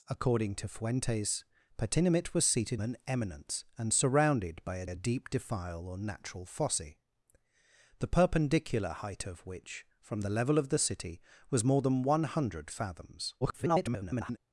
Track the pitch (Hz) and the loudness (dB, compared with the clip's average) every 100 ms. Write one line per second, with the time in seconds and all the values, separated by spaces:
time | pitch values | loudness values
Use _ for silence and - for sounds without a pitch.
0 | - - 127 117 107 101 104 - 110 127 | -8 -2 2 2 0 -4 -6 -4 -2 0
1 | - 113 104 - - _ _ - 107 156 | 0 0 0 -4 -6 _ _ -6 0 4
2 | 180 170 175 170 - 123 104 113 113 117 | 4 4 2 2 2 2 0 -2 -4 -6
3 | - 127 104 76 - - - - 113 - | -2 -2 -2 -6 -10 -10 -10 -6 0 2
4 | 135 139 151 135 90 80 - 92 90 90 | 4 4 4 4 -2 -8 -8 -6 -6 -4
5 | 120 123 - 127 - 104 90 85 90 92 | -2 -2 -2 -6 -4 -6 -4 -8 -8 -6
6 | 104 95 - 92 90 - 147 - 76 - | -6 -8 -12 -12 -12 -4 -2 -2 -6 -16
7 | _ _ _ _ _ _ _ _ _ _ | _ _ _ _ _ _ _ _ _ _
8 | - 170 180 165 147 156 - 117 92 78 | 2 4 6 4 4 2 2 -2 -2 -6
9 | 104 92 101 87 98 92 - - - _ | -8 -8 -10 -10 -12 -12 -12 -16 -16 _
10 | - 107 101 107 123 151 139 151 - 98 | -6 -4 0 0 4 2 2 0 0 -4
11 | 90 85 - - - 131 120 139 131 131 | -8 -12 -18 -20 -2 2 4 4 4 2
12 | 127 156 147 165 123 82 76 - 101 85 | 4 2 2 0 -2 -4 -10 -8 -8 -8
13 | - - - - - - 175 165 - 117 | -16 -10 -10 -2 -2 0 2 2 2 -4
14 | 95 120 - 117 _ | -2 -4 -4 -10 _